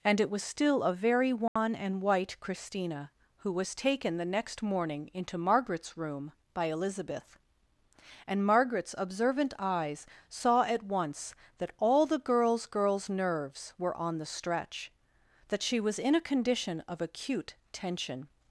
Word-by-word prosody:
And 210 0 +5
it 215 - +4
was 205 -1 -3
still 290 -3 +2
a - - +3
very 240 +7 +4
wan 225 -1 +1
and 190 -2 -3
white 195 -1 +2
Christina, 175 -6 -6 0.3
who 200 - -3
was 185 +1 -2
taken 265 -10 +1
the 170 - -3
next 215 +5 -3
morning 170 -7 -2
into 185 0 -6
Margaret's 185 -1 +2
room 150 -2 -7 0.2
by 175 -2 0
Elizabeth; 185 +3 -4 0.9
and 195 +1 0
Margaret's 215 -3 +4
observant 245 +9 +1
eyes 160 -7 -2 0.2
saw 245 -1 +4
at 230 -1 0
once 185 -8 -3 0.2
that 175 - -5
all 270 +8 +6
the 310 0 +1
girl's 235 -2 +3
girl's 200 -1 +1
nerves 170 -8 -3
were 180 -1 -2
on 170 -1 -3
the 155 - -6
stretch, 170 +2 -4 0.6
that 205 -1 -1
she 245 +1 +2
was 215 -2 0
in 270 +6 +4
a 335 - +4
condition 245 - 0
of 175 -1 -8
acute 170 - -4 0.2
tension. 175 -8 -5
195 Hz, 150 wpm, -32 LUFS, 170-230 Hz, 0.9 s, all